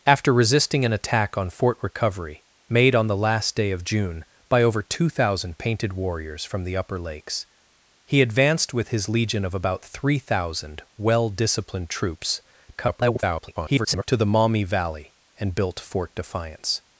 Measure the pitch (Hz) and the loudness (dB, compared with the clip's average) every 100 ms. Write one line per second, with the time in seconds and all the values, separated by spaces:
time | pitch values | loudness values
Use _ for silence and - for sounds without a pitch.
0 | - 143 - 123 113 143 - 143 123 107 | 6 6 6 6 6 4 2 2 2 0
1 | - 117 104 - 90 - 123 117 123 - | 0 0 0 -2 -4 0 0 0 -6 0
2 | 113 92 80 76 _ _ _ 117 131 123 | -2 -2 -10 -12 _ _ _ 6 6 6
3 | 110 98 110 110 - - 104 92 90 107 | 2 0 0 0 -2 -2 -2 -2 -2 0
4 | 95 82 - _ _ 123 117 107 - - | 0 -4 -12 _ _ 4 4 2 -4 -2
5 | 165 - 113 95 90 82 117 110 107 92 | 0 2 0 0 -6 -6 -4 -2 -4 -2
6 | 95 85 78 76 - - 90 92 - 95 | -4 -4 -8 -12 -8 -6 -4 -4 -4 -8
7 | 85 78 - - - _ _ _ _ _ | -8 -10 -8 -10 -10 _ _ _ _ _
8 | _ 143 123 110 139 160 - 120 - 113 | _ 4 4 4 2 2 -2 -2 -2 -4
9 | 101 113 113 107 95 95 92 92 - - | -2 -2 0 -2 -2 -2 -4 -4 -8 -4
10 | 139 143 - 101 85 78 76 76 - - | -2 -2 0 -2 -2 -6 -10 -16 -18 -4
11 | 107 117 113 98 113 - - 95 85 - | 2 2 2 0 0 0 -4 -8 -6 -4
12 | 98 78 - - _ _ - - 123 - | -4 -4 -6 -6 _ _ -20 -4 -4 0
13 | 120 110 95 82 - - 78 139 110 - | 0 0 -2 -4 -8 -10 -2 0 0 -4
14 | - 117 104 110 113 110 95 98 85 78 | -2 0 2 4 2 2 0 -2 -4 -8
15 | 73 _ _ - 104 90 92 - - 95 | -16 _ _ -6 -4 -2 -2 -4 -6 -6
16 | 87 - - 92 82 78 - - _ | -4 -8 -8 -8 -10 -10 -6 -6 _